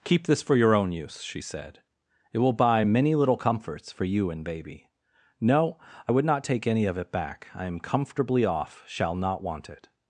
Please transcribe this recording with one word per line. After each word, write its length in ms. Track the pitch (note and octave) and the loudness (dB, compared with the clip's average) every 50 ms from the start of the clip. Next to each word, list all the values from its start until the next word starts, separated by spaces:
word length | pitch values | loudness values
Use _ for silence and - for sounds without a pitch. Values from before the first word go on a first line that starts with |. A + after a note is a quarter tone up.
| _ | _
"Keep 240 | - F3+ E3+ E3+ | 2 0 0 4
this 140 | - D3+ - | 2 0 0
for 140 | - - C#3+ | 2 2 4
your 200 | B2 A#2 A2 A2 | 6 6 6 6
own 160 | G#2 G2 F2+ | 4 4 0
use," 300 | F2 E2+ D2 - - - | -4 -6 -8 -10 -14 -14
she 200 | - - - F2+ | -14 -12 -12 -12
said 400 | - - - D#2 - D2 - _ _ _ _ _ _ _ _ _ _ _ | -12 -10 -10 -10 -12 -12 -18 _ _ _ _ _ _ _ _ _ _ _
"it 80 | - A2+ | -2 0
will 140 | B2 C3 A#2 | 2 2 4
buy 300 | A#2 B2+ A#2 A#2 A2 | 4 4 4 4 4
many 320 | G#2+ G#2 G#2+ B2 C#3 D3+ D#3 | 4 4 4 4 4 4 2
little 220 | D3 C#3+ C3 B2 | 2 4 2 2
comforts 560 | - - A#2+ A2+ A2 - - D2+ D2 _ - | 2 2 0 0 0 -4 -10 -12 -10 _ -20
for 120 | - - F#2+ | -6 -4 -4
you 260 | F#2 G2 G#2 G2 F2 | 0 0 0 0 -2
and 140 | E2 D#2+ D#2 | -4 -6 -8
baby. 440 | E2+ E2 D#2+ D2+ D2 - - _ _ _ _ _ _ _ _ _ _ _ _ | -8 -8 -8 -10 -14 -16 -18 _ _ _ _ _ _ _ _ _ _ _ _
No, 380 | A2+ A2+ C3+ D3+ E3 F3 E3+ _ - - - - - | 2 4 4 4 2 0 -4 _ -20 -20 -20 -10 -4
I 60 | - | 0
would 140 | A#2+ C3 C#3+ | 0 2 2
not 200 | D#3+ D3 C#3 - | 2 -2 -2 -2
take 220 | - C3 A#2 - | -4 -4 -2 0
any 200 | A#2 A2 A2+ G#2+ | 0 0 2 0
of 120 | G2 F2 F2+ | 0 -2 -4
it 140 | E2+ _ | -8 _
back. 360 | - F#2 E2 D2 C2+ - - - - | -6 -6 -6 -6 -10 -14 -18 -18 -12
I 120 | F2+ F#2 | -10 -8
am 140 | F2+ F2 F2 | -8 -8 -8
comfortably 640 | - - - C#3+ C#3 - - - C3 A2+ B2+ B2+ A2+ | -4 -2 -2 -2 -2 -4 -4 -6 -2 0 0 0 2
off 380 | G2 E2+ D#2 D2+ - - - - | 0 0 -4 -6 -8 -12 -20 -20
shall 300 | - - - G2 E2 F2 | -16 -6 -4 -4 -2 -2
not 260 | F#2 F#2 F#2+ F#2+ E2 | -2 -2 -4 -4 -4
want 260 | F#2 F#2 D#2+ D2+ - - | -6 -8 -10 -10 -12 -16
it." 180 | D2+ - - _ _ _ _ | -18 -20 -20 _ _ _ _